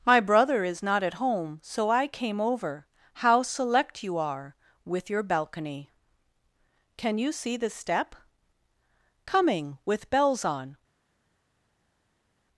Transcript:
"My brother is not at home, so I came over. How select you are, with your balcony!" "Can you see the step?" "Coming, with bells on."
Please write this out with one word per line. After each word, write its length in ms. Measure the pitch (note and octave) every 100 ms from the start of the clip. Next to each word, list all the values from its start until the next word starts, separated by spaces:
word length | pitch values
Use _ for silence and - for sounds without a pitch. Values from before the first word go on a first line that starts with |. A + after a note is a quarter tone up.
"My 140 | - B3
brother 440 | G3 G#3+ C4+ B3
is 180 | F3+ F3
not 220 | G3+ G3+
at 120 | F#3
home, 460 | E3+ C4 G#3 D#3+ D#3
so 280 | - - G#3+
I 180 | A#3 C#4+
came 320 | - A#3+ G#3
over. 460 | A3 B3 E3 D3 - _ _
How 280 | - A#3+ A#3+
select 600 | B3+ - B3 A#3+ D4 -
you 160 | G3 E3+
are, 380 | D3+ C3+ C#3 - _ _ -
with 240 | F3+ -
your 120 | G#3
balcony!" 680 | G3+ E3 D#3 E3+ D3+ C#3 C#3+ _ _ _ _ _ _ _ _ _ _ -
"Can 220 | A#3+ G#3+
you 140 | C4+
see 240 | D4+ A#3+ A#3+
the 140 | A3+
step?" 460 | - - A#3+ D#4 - _ _ _ _ _ _ _ _ _ _ -
"Coming, 520 | F#4+ F4 F3+ C#3+ C#3
with 260 | - G#3 -
bells 340 | C4 C#4+ B3+
on." 340 | F3+ C#3 C3 C#3+ _ _ _ _ _ _ _ _ _ _ _ _ _ _ _ _ _